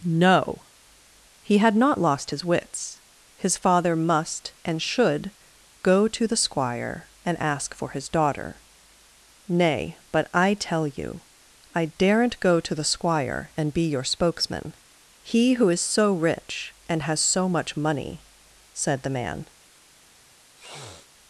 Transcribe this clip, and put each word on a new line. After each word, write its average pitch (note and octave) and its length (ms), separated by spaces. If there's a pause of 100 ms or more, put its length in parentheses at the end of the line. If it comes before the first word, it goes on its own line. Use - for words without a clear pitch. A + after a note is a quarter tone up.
No! E3+ 600 (800)
he G#3 160
had A3 160
not C4 260
lost D3 300
his D3 160
wits, - 560 (340)
his - 220
father F3 400
must D#3+ 560 (120)
and D#3+ 160
should F3+ 520 (500)
go F#3+ 240
to A3+ 180
the A3+ 120
Squire, A#2+ 720 (160)
and E3+ 140
ask D3 360
for - 160
his C#3 180
daughter. D3+ 540 (840)
"Nay, E3 480 (160)
but D#3 200
I F#3 220
tell D#3+ 320
you, - 360 (520)
I E3 120
daren't G#3 520
go F3 220
to E3 160
the D3+ 80
Squire C3+ 720
and D3+ 160
be E3 160
your C3+ 160
spokesman; - 720 (440)
he B3 340
who A#3 140
is F3 120
so G#3 320
rich, - 640 (100)
and E3 160
has D#3 160
so F#3 300
much D#3+ 260
money", D3+ 500 (480)
said C#3 300
the C#3 80
man. B2 380 (1800)